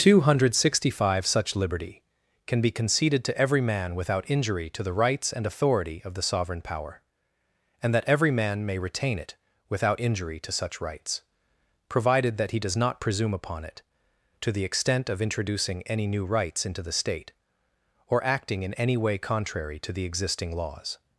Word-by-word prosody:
Two 195 0 +10
hundred 130 -7 +5
sixty 145 -4 +4
five 95 -3 +2
such 110 -1 +3
liberty 90 -4 -3 0.5
can 125 - +1
be 115 0 +3
conceded 120 +6 +3
to - - -2
every 135 +1 +4
man 100 -7 -1
without 95 +5 -2
injury 110 -12 0
to - - -6
the 95 -2 -4
rights 125 +7 +2
and 115 -4 -5
authority 100 - 0
of 95 -2 -10
the 95 - -5
sovereign 90 -1 -1
power, - - -9 0.8
and 120 -1 +2
that 115 - +3
every 150 +2 +5
man 105 -4 0
may 95 -2 -3
retain 100 +5 -2
it - - -12 0.3
without - - +1
injury 95 -10 -2
to - - -10
such - - -3
rights, - - -4 0.7
provided 125 -2 +3
that 110 -3 0
he 115 - -1
does 100 -4 -2
not 120 +2 +1
presume 110 -1 0
upon 85 -3 -8
it 80 - -14 0.6
to 115 - 0
the 100 -3 -2
extent 130 +7 +1
of - - -3
introducing 105 -4 -1
any 110 -2 -2
new 100 -1 -2
rights 100 -5 0
into 95 +1 -6
the 85 -2 -10
state, - - -1 0.8
or 120 -1 +2
acting 130 -7 -1
in 95 +2 -5
any 120 +1 +2
way 110 -3 +1
contrary 95 -9 -4
to - - -7
the 95 0 -4
existing 85 -1 -2
laws. 85 - -6
105 Hz, 180 wpm, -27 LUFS, 95-125 Hz, 0.8 s, Two